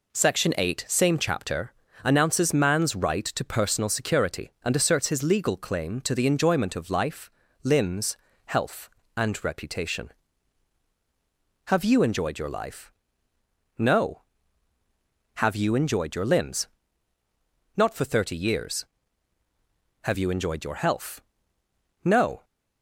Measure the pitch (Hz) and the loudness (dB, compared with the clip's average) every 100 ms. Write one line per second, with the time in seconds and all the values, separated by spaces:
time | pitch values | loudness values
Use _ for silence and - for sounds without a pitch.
0 | _ - 156 - 180 127 90 85 - - | _ 0 2 2 0 2 0 -2 -4 2
1 | 180 160 - 80 - 71 110 _ _ - | 2 2 -2 -4 -4 -4 -6 _ _ -6
2 | 127 143 160 - 170 147 143 151 165 98 | 2 4 4 2 2 2 2 2 0 0
3 | 90 85 - - - 120 104 - 107 - | -2 -2 -4 -8 -4 -2 0 0 -2 -2
4 | - 156 98 - - _ 127 139 - 156 | 0 0 0 -4 -12 _ -2 0 2 2
5 | - 143 147 208 139 92 - 92 80 117 | 0 0 2 2 2 -4 -4 -4 -4 -6
6 | - 123 127 143 160 165 95 90 82 90 | -2 0 2 2 2 2 0 -4 -2 -2
7 | 131 - - _ _ _ 127 147 92 92 | -2 -6 -20 _ _ _ 2 2 2 -2
8 | 110 - _ _ - 123 - - - _ | -4 -8 _ _ -4 -4 -4 -12 -20 _
9 | _ - 110 101 85 73 78 - 85 - | _ -2 -2 -2 -6 -6 -8 -6 -4 -6
10 | - _ _ _ _ _ _ _ _ _ | -8 _ _ _ _ _ _ _ _ _
11 | _ _ _ _ _ _ - 190 202 254 | _ _ _ _ _ _ -2 0 4 4
12 | 139 95 78 76 76 57 64 - - _ | 4 2 -4 -4 -6 -6 -8 -12 -20 _
13 | _ _ _ _ _ _ _ - 113 202 | _ _ _ _ _ _ _ 0 2 4
14 | 69 69 _ _ _ _ _ _ _ _ | 0 -6 _ _ _ _ _ _ _ _
15 | _ _ _ - 110 104 104 120 151 104 | _ _ _ -2 -2 2 2 2 2 0
16 | 80 87 107 170 71 64 - _ _ _ | -2 -4 0 0 0 -6 -8 _ _ _
17 | _ _ _ _ _ _ _ - 220 - | _ _ _ _ _ _ _ 0 0 0
18 | 139 117 98 85 101 92 57 - - _ | 0 0 0 -2 -2 -2 -4 -10 -10 _
19 | _ _ _ _ _ _ _ _ _ _ | _ _ _ _ _ _ _ _ _ _
20 | - 98 92 92 87 80 73 73 170 - | -4 0 0 0 -2 -4 -6 -2 -2 -2
21 | - - _ _ _ _ _ _ _ _ | -6 -16 _ _ _ _ _ _ _ _
22 | 170 226 90 62 _ _ _ _ | 2 4 2 -4 _ _ _ _